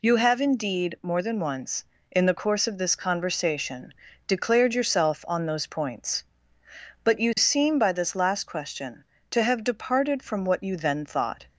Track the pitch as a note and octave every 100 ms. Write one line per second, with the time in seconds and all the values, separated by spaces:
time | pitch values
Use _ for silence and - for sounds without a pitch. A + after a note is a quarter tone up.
0 | A3+ A#3 A#3+ B3 C#4 B3 G#3 F#3 F3+ -
1 | F3 F3 G3 A3+ D#3 C3+ B2+ - - _
2 | _ F3+ F#3 F3+ G#3 G#3 A3+ G3 F#3 -
3 | F#3 F3 F3+ - E3+ D3 - B2+ - -
4 | - - - F#3 - A#3 B3 A#3+ A#3 F#3+
5 | D#3 D3+ - E3+ D#3+ D#3 - - C#3+ A2+
6 | - - _ _ _ _ - - - -
7 | - A3+ A#3 A3+ - C#4+ D4 D4+ G3+ F3
8 | F3 F#3+ F#3 G3+ - E3 C#3+ - C3+ A#2+
9 | _ _ _ A#3+ A3 B3 A3 A3 - C4
10 | C#4+ C#4 - G3+ F#3 F#3 F#3+ F3+ D3+ D3
11 | D3 C#3+ A#2 - -